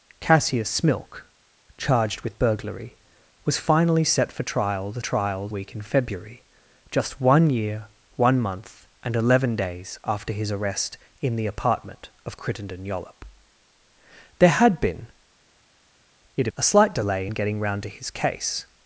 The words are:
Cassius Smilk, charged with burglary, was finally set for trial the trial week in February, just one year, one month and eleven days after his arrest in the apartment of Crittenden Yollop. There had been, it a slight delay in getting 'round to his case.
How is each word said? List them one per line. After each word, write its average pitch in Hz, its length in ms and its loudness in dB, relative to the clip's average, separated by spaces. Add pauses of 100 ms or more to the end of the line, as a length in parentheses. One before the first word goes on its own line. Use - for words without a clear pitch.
(180)
Cassius 135 500 4
Smilk, - 580 -2 (500)
charged 113 440 0
with - 180 -8
burglary, 107 580 -2 (480)
was 147 140 0
finally 160 440 4
set - 280 0
for - 100 -8
trial 101 500 -2
the 117 100 -8
trial 101 540 -2
week 98 220 -8
in 110 80 -8
February, 110 640 -2 (480)
just - 300 -2
one 147 280 6
year, 107 380 -2 (300)
one 123 240 4
month 98 480 -6 (160)
and 117 100 -2
eleven 120 400 4
days 92 480 -6
after 107 300 -4
his 104 180 -4
arrest 98 460 -4 (240)
in 117 160 -2
the 110 100 -2
apartment - 640 -4 (140)
of - 120 -10
Crittenden 95 480 -8
Yollop. 95 400 -8 (1120)
There 175 100 8
had 185 320 4
been, 92 320 -4 (1200)
it 123 180 0
a - 60 -6
slight 208 320 4
delay 98 320 -2
in 98 60 -6
getting 107 320 -2
'round 101 220 -2
to 101 60 -8
his - 200 -14
case. - 560 -4 (200)